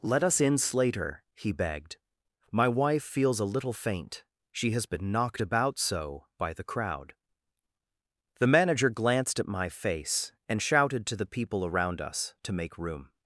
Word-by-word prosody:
"Let - - +2
us 180 -4 +5
in, 140 0 +5
Slater," 130 -2 +1
he 105 - -4
begged. 80 -4 -5 0.5
"My 115 +3 +4
wife 140 +4 +2
feels 135 -4 +1
a 100 -2 -1
little 130 -1 -2
faint; 105 - -6 0.3
she 120 -1 0
has 115 -1 -1
been 95 +3 -5
knocked 120 +1 0
about 105 - +1
so 70 -2 -2
by - - -3
the - - -12
crowd." - - -5 1.2
The 125 - +4
manager 150 -3 +6
glanced 120 +3 +1
at - - -2
my 95 -3 -3
face, 80 -1 -1
and 110 -1 -1
shouted 140 -6 +3
to 115 - -2
the 105 -2 -3
people 105 -5 -4
around 90 0 -1
us - - -4
to - - -6
make 85 -2 -5
room. 80 -6 -8
115 Hz, 170 wpm, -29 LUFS, 90-130 Hz, 1.2 s, manager